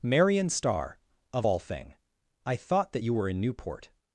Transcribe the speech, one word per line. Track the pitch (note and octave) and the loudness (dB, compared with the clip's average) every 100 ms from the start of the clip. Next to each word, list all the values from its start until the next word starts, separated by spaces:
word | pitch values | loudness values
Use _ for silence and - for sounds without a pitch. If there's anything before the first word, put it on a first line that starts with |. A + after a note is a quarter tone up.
"Marion | B2 C3+ F#3+ G3 F3+ | 2 4 4 4 0
Starr, | - C3 F#2 C2 - _ _ _ | 0 0 0 -4 -10 _ _ _
of | B2+ | 0
all | A2 F2+ | 0 0
thing! | - D2+ C2 - _ _ _ _ | -2 -10 -10 -20 _ _ _ _
I | - | -6
thought | B2+ - F#3 F#3+ | -6 0 0 0
that | B2+ | -2
you | A#2 | 0
were | A#2 G2 | 0 0
in | F#2 | 0
Newport!" | A2+ A#2+ F2+ - - _ _ | -2 -4 -10 -12 -16 _ _